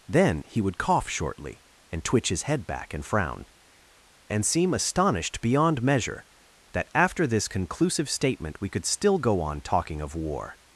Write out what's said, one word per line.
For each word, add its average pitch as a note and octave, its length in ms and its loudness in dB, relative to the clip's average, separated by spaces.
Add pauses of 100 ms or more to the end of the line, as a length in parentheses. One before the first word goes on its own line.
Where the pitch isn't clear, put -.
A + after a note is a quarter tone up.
Then G2+ 380 4
he - 160 -2
would F#2+ 160 0
cough F3 300 2
shortly - 560 -6 (280)
and E2 120 -6
twitch - 260 2
his F2+ 140 -2
head C#3 220 -2
back - 280 -8
and D2+ 120 -8
frown, D2 400 -2 (840)
and G#2 160 0
seem F3 280 2
astonished C3 680 0
beyond C#3 400 2
measure C3 440 0 (460)
that - 240 -4
after E3+ 320 2
this A2 200 2
conclusive D3 640 0
statement G#2 520 -2
we G2 80 -4
could G2 160 -4
still G3 340 2
go A2 220 2
on D2+ 200 -4
talking E2 400 -2
of D2+ 140 -8
war. D2+ 420 -6 (180)